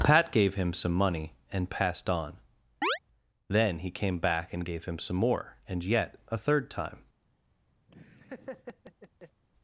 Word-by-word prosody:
Pat 160 +3 +8
gave 100 -4 +4
him 90 -3 0
some 90 -1 +2
money 85 -6 0 0.2
and 90 -2 -1
passed 90 -2 -1
on. 80 -5 -1 1.1
Then 105 -4 +3
he 90 +2 -6
came 95 -1 -1
back 85 -1 0
and 90 0 -4
gave 85 -1 -6
him 85 -2 -5
some 90 - -1
more, - - 0
and 90 -1 -4
yet 115 +3 +1
a 115 - -2
third 140 +3 +1
time. - - -7
90 Hz, 135 wpm, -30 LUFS, 85-100 Hz, 1.1 s, Pat